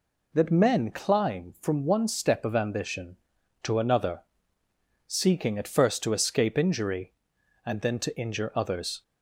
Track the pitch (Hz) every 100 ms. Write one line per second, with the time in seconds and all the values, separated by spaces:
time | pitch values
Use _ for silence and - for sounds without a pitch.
0 | _ _ _ 156 160 165 220 220 113 -
1 | - 208 190 95 87 - - 147 139 214
2 | 220 - - 117 113 113 104 104 95 -
3 | 87 92 _ _ _ _ - 110 117 120
4 | 95 85 _ _ _ _ _ _ _ _
5 | _ - 190 175 120 104 - - 123 -
6 | 117 107 - - 110 - 175 156 101 92
7 | 92 _ _ _ _ _ - 107 120 117
8 | - - 117 107 107 120 104 90 85 -
9 | _ _